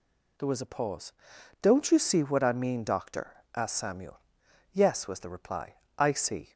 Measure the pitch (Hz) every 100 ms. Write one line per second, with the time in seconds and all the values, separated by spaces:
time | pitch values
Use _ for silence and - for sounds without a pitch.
0 | _ _ _ _ 143 123 127 - 113 85
1 | - _ - - - _ 196 269 - 320
2 | - 180 139 139 127 123 127 123 107 95
3 | - - - - _ - 110 - 110 92
4 | 90 - _ _ _ _ _ 185 196 -
5 | - 92 90 90 - 87 - _ _ -
6 | 147 139 - 92 -